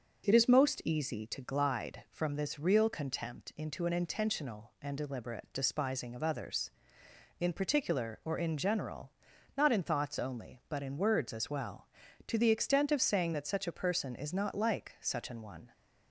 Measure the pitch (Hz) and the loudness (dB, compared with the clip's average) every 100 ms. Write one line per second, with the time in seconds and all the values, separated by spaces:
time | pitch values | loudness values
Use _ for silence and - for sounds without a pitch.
0 | _ _ - 226 226 247 285 - - 156 | _ _ 6 6 8 8 6 2 0 0
1 | 139 107 110 - 127 139 143 120 78 - | 0 -4 -6 -8 -4 0 0 0 -4 -10
2 | - - 156 143 147 - 160 208 220 - | -18 -4 -2 -2 -4 -2 2 4 4 0
3 | 139 - 117 123 - - 156 - 170 175 | -4 -4 -6 -8 -14 -8 -6 -2 0 0
4 | 175 - 214 - 135 107 107 _ 143 139 | -2 0 -2 -2 -4 -6 -12 _ -6 -4
5 | 147 135 120 113 - - - - 135 131 | -4 -4 -4 -8 -8 -4 -2 0 -2 -2
6 | 120 123 156 131 95 - - _ _ - | -6 -2 -2 -2 -4 -4 -6 _ _ -20
7 | - - - _ 175 - 190 294 - 143 | -20 -20 -20 _ -2 0 0 0 2 0
8 | 113 107 156 160 165 151 180 214 120 69 | 0 -6 -4 0 0 0 0 0 -2 -6
9 | 131 _ - - - - 294 214 170 147 | -12 _ -20 -20 -10 2 4 4 2 0
10 | 147 - 127 123 85 123 _ 143 139 139 | 2 -2 -2 -4 -8 -16 _ -4 -4 0
11 | 202 208 123 110 - 147 113 107 - - | 2 2 0 -6 -4 -2 -4 -8 -16 -20
12 | - - - 220 233 220 - 277 285 285 | -20 -20 -4 2 4 4 4 2 4 2
13 | - 196 170 160 - 196 - - 180 170 | 2 2 2 -2 -2 -2 -2 -2 -2 0
14 | 135 123 147 185 208 - 226 139 - - | -4 -6 -4 -2 -2 0 0 0 -6 -10
15 | - 123 - 117 107 85 117 _ _ _ | -6 -4 -6 -10 -10 -12 -16 _ _ _
16 | _ | _